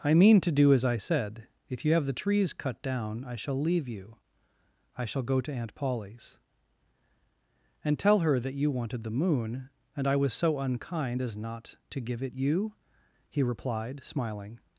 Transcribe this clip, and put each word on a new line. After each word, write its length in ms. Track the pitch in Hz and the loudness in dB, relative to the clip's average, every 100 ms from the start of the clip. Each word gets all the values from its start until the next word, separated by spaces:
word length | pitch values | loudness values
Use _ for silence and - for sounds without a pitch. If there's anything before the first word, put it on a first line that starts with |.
"I 100 | 147 | 6
mean 280 | 160 202 214 | 8 10 8
to 100 | - | 6
do 220 | 143 143 | 4 6
as 100 | 131 | 6
I 140 | 123 117 | 4 -2
said." 500 | - 156 104 110 - _ _ | -2 -2 -2 -8 -18 _ _
"If 160 | 123 | -4
you 80 | 151 | 0
have 140 | 165 139 | 0 0
the 60 | |
trees 400 | 131 202 208 190 | -4 -2 0 0
cut 280 | - 135 117 | -2 -8 -6
down, 420 | 135 127 107 110 | -4 -4 -4 -6
I 140 | 131 120 | -8 -8
shall 240 | - 135 | -4 -2
leave 260 | 156 175 127 | 0 0 -2
you; 300 | 107 95 - _ _ _ _ _ _ _ - | -10 -12 -20 _ _ _ _ _ _ _ -6
I 80 | |
shall 180 | 123 139 | -4 -4
go 200 | 120 131 | 0 0
to 100 | 127 | 0
Aunt 220 | 131 117 | -6 -6
Polly's." 640 | - 135 123 101 120 - - _ _ _ _ _ _ _ _ _ _ _ _ _ _ | -4 -2 -2 -6 -12 -18 -20 _ _ _ _ _ _ _ _ _ _ _ _ _ _
"And 140 | 156 147 | -2 2
tell 220 | 202 208 | 4 4
her 200 | 165 131 | 4 2
that 140 | 123 | 0
you 160 | 139 147 | -2 0
wanted 340 | 127 117 120 | 0 -4 -4
the 60 | 110 | -2
moon, 580 | 113 180 139 110 123 131 _ _ | 0 2 2 0 -6 -10 _ _
and 140 | - 139 | -4 0
I 80 | 139 | 2
was 160 | 139 | 0
so 260 | - 165 143 | 0 -2 0
unkind 640 | 135 123 - 170 131 123 | -2 -4 -4 -4 -2 -2
as 160 | 123 104 | -4 -4
not 400 | 110 117 - - _ | -8 -8 -12 -20 _
to 100 | 139 | -8
give 220 | 117 120 | -6 -4
it 100 | 127 | -6
you?" 440 | 131 135 165 214 - _ _ _ _ _ | -2 0 0 -2 -8 _ _ _ _ _
he 140 | 147 | 0
replied, 600 | 123 117 131 110 113 139 | 0 0 -4 -4 -4 -10
smiling. 580 | - - 113 104 101 113 _ | -6 -4 -4 -4 -8 -14 _